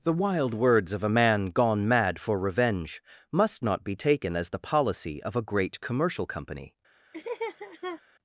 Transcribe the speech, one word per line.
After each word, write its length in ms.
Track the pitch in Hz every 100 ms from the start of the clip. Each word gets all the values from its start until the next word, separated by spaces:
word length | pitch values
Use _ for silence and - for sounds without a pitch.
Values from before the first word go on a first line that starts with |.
The 200 | 170 165
wild 320 | 196 180 131
words 400 | 110 123 113 87
of 100 | 98
a 80 | 104
man 360 | 113 117 104 95
gone 380 | 107 120 104 104
mad 340 | 123 98 85
for 200 | - 101
revenge 600 | 98 87 120 95 80 - _ - _
must 300 | 160 214 -
not 220 | 117 92
be 120 | 104 98
taken 380 | 147 147 90
as 140 | 85 87
the 160 | 95
policy 580 | - 151 127 90 82 73
of 140 | 104 123
a 60 |
great 400 | 107 101 92 -
commercial 440 | - 123 175 - 95
company. 520 | - 76 69 69 _ _ _ _ 330 466 466 440 - 403 339 370 330 _ _